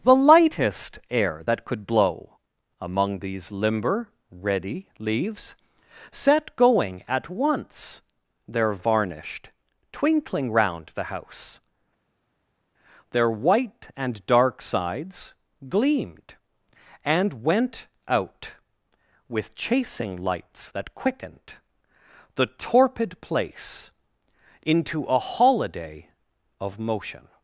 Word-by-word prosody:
The 255 +2 +9
lightest 315 +4 +6
air 95 -10 0
that 115 +4 -1
could 105 -5 -6
blow 105 -4 +1 0.4
among 100 +2 -1
these 95 0 -8
limber, 110 - 0 0.2
ready 100 - -4
leaves 115 - -3 0.5
set 295 +2 +2
going 200 - +4
at 130 +4 -1
once 275 +10 -3 0.5
their 110 0 +1
varnished 100 -5 -2 0.4
twinkling 290 - 0
round 90 -8 +1
the - - -5
house. - - -10 1.5
Their 120 -1 +3
white 195 - +1
and 125 -8 -5
dark 125 +1 +4
sides 145 - -3 0.3
gleamed 270 - -1 0.7
and 155 - +1
went 225 - 0 0.2
out - - -2 0.8
with - - -5
chasing 225 - -2
lights 90 -1 -6
that - - -8
quickened 260 0 -6 0.8
the - - +3
torpid 235 -7 +2
place - - -4 0.7
into 160 -2 +1
a 130 - +3
holiday 105 - +1 0.5
of 100 +2 -7
motion. 110 -3 -5
120 Hz, 95 wpm, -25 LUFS, -, 1.5 s, The